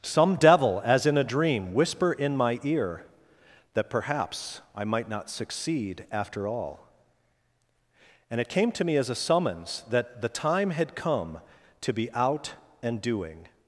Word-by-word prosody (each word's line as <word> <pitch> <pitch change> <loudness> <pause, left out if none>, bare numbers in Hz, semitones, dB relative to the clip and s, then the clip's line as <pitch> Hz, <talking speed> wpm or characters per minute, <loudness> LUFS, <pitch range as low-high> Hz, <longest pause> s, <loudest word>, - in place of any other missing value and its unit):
Some 160 +5 +4
devil, 160 - +7
as 125 +4 +4
in 150 -1 +4
a 140 - +5
dream, 125 - 0
whisper 170 - +2
in 140 -2 -1
my 120 -2 +1
ear 140 - -2 0.7
that - - 0
perhaps - - -3
I 105 - -5
might 115 +2 -2
not 105 -4 -7
succeed 105 - -5
after 105 -1 -4
all, 115 +2 -7 1.4
and 115 +1 -2
it 120 - -1
came 220 +5 +2
to 190 - -1
me 160 -3 +1
as 135 -3 +2
a 125 - -2
summons 115 - 0
that 120 +1 -1
the 120 - -1
time 180 - 0
had 165 -1 -2
come 80 - -3 0.4
to - - -1
be 115 +1 -3
out 135 +5 0 0.3
and 115 -3 -4
doing. 95 -9 -5
120 Hz, 160 wpm, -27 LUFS, 105-155 Hz, 1.4 s, devil